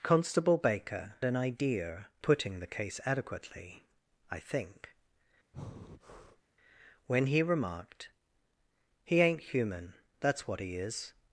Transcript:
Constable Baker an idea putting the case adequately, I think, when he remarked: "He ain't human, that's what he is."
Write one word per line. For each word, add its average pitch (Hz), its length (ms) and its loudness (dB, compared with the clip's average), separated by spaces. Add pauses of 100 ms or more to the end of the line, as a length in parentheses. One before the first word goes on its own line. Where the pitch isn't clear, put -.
Constable 165 540 4
Baker 104 560 0 (120)
an 127 100 2
idea 120 720 -2 (160)
putting 98 380 2
the 87 120 -10
case - 320 -6
adequately, - 840 -6 (420)
I 87 80 -6
think, - 560 -8 (2000)
when 131 220 2
he 156 160 4
remarked: 101 680 -2 (920)
"He 170 160 4
ain't 170 340 2
human, 92 400 -2 (260)
that's - 280 0
what 95 100 -4
he 92 180 -6
is." 98 380 -6 (200)